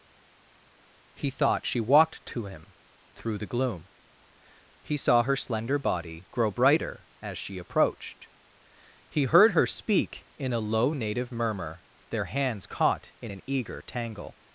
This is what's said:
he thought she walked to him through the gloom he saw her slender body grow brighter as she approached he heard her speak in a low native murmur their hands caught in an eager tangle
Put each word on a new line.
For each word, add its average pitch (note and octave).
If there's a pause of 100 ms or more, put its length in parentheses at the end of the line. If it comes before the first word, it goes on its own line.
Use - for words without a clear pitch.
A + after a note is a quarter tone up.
(1160)
he C#3+
thought A2+
she -
walked C#3
to G#2+
him D#2+ (420)
through G#2+
the G#2+
gloom A#2 (960)
he D3
saw A#2+
her C3+
slender A#2
body F2
grow A2
brighter A#2+ (160)
as G2+
she G2
approached - (840)
he D3
heard F3
her D3
speak - (100)
in C3
a A#2
low A2
native A#2+
murmur G2+ (260)
their G#2+
hands A2+
caught -
in A2+
an G2
eager A2+
tangle A2+ (180)